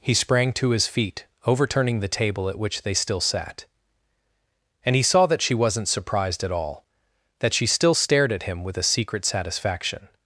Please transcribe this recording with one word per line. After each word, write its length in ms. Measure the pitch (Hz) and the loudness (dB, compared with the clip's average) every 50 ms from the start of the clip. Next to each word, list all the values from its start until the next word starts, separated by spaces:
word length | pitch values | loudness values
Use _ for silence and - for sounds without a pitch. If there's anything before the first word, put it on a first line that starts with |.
| - | 0
He 120 | - 117 | 0 0
sprang 360 | - - - 135 123 123 131 120 | 0 2 2 2 2 2 2 0
to 180 | - 131 123 | 0 0 2
his 160 | 117 110 - | 2 2 0
feet, 400 | - - 127 113 92 - - - _ _ _ - | 0 0 -2 -2 -2 -4 -12 -18 _ _ _ 0
overturning 540 | 120 127 127 147 - - 139 127 123 120 107 | 0 2 2 2 0 2 0 0 2 0 -2
the 80 | 98 | -2
table 420 | 98 - - 113 104 98 98 95 95 | -4 -2 0 -2 -2 0 -2 -4 -4
at 80 | - | -4
which 240 | - 107 104 - - | -4 -4 -4 -4 -4
they 140 | - 104 98 | -4 -2 -2
still 260 | - - - 104 90 | -2 -2 -2 -2 -2
sat. 440 | - - - 92 82 - - - - _ _ _ _ _ _ _ _ _ _ _ _ _ _ _ _ _ _ _ _ _ _ _ _ | -2 -2 -2 -4 -6 -8 -14 -18 -20 _ _ _ _ _ _ _ _ _ _ _ _ _ _ _ _ _ _ _ _ _ _ _ _
And 120 | 127 127 | 2 2
he 80 | 135 127 | 4 4
saw 240 | - - 185 185 | 4 6 6 6
that 160 | 165 165 - - | 6 4 0 0
she 100 | - 131 | 0 2
wasn't 340 | 110 117 113 104 113 104 | 2 2 2 2 -2 -2
surprised 560 | - - 107 95 - - 101 95 95 90 - - | -2 -4 -4 -4 -2 -2 0 0 -2 -2 -4 -4
at 80 | 90 | -4
all, 340 | 90 85 80 76 71 - _ _ _ _ _ _ _ _ _ _ _ _ | -4 -4 -4 -6 -8 -12 _ _ _ _ _ _ _ _ _ _ _ _
that 140 | - 117 - | -2 0 0
she 140 | - 123 | 0 0
still 260 | 110 - - - 170 160 | 0 2 4 4 4 4
stared 380 | - - - 147 143 143 123 | 4 2 2 4 4 4 2
at 120 | 107 90 - | 0 -4 -4
him 200 | - 90 87 87 | -6 -8 -6 -8
with 140 | 95 92 | -6 -6
a 60 | 92 85 | -2 -2
secret 400 | - - 120 110 - - 104 - | 0 0 0 -2 -4 -4 -4 -4
satisfaction. 840 | - - 98 87 95 - - - 104 90 87 - - - - 101 _ _ _ _ | -2 -2 -2 -4 -4 -8 -4 -2 -4 -4 -2 -6 -8 -8 -8 -14 _ _ _ _